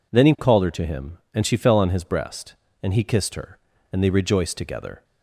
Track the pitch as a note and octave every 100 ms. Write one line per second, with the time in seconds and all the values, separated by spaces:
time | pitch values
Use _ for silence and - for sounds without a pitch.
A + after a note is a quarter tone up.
0 | _ A2+ D3 D3 C3+ G#2+ F#2 - D#2+ D2
1 | C#2 E2+ _ A2 G#2 A#2 B2+ G#2+ F#2 F#2
2 | - E2+ - - - _ _ _ G2 G2+
3 | G#2 G#2+ - - - - _ _ _ F#2+
4 | F#2+ F#2+ F#2 G2+ E2+ - F2 A#1+ G1+ G1+
5 | _ _